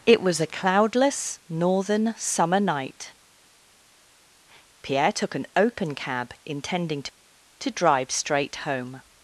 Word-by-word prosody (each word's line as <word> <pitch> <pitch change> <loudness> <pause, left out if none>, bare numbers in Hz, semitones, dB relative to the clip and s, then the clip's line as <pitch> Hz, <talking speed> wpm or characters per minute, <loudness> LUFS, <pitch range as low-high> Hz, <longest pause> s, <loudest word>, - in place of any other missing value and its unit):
It 230 -1 +9
was 180 -3 +1
a 160 - +1
cloudless, 220 - +2
northern, 195 +6 +1
summer 180 +2 +2
night. 155 -9 -3 1.7
Pierre 140 +9 +2
took 200 -6 -3
an 140 - -5
open 195 - +1
cab 125 -3 -5
intending 155 0 -4
to - - -8 0.5
to 275 - -4
drive 140 -7 +2
straight 140 -2 0
home. 130 -1 -5
170 Hz, 115 wpm, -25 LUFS, 140-200 Hz, 1.7 s, It